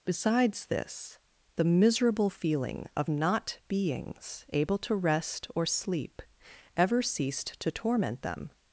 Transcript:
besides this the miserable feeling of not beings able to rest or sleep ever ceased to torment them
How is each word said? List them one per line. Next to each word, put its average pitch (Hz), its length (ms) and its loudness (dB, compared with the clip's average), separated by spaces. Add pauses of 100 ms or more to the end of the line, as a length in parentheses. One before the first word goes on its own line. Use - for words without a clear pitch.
besides 220 600 2
this - 540 -6 (380)
the 165 60 2
miserable 208 680 4
feeling - 680 -2
of 151 160 0
not 160 580 0
beings - 840 -4
able 151 260 2
to - 160 -2
rest 160 600 0
or 165 100 0
sleep - 560 -4 (560)
ever 180 240 4
ceased - 580 -4
to 165 120 -2
torment 196 500 -2
them - 300 -8 (220)